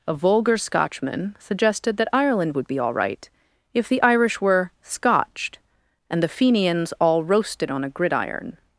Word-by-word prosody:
A - - -1
vulgar 215 +9 +3
Scotchman 180 0 -3
suggested 215 +1 -1
that 225 - +1
Ireland 235 - +1
would 130 -2 -3
be 135 +1 -4
all - - -1
right - - -3 0.4
if 240 -3 0
the 255 0 0
Irish 235 -3 +4
were 185 -2 +2
"Scotched," - - -1 0.5
and 170 0 -1
the 165 - +1
Fenians 180 - +1
all 165 0 +4
roasted 195 -2 0
on 135 0 -4
a 135 - -5
gridiron. 170 0 -3
190 Hz, 155 wpm, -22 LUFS, 165-225 Hz, 0.5 s, Irish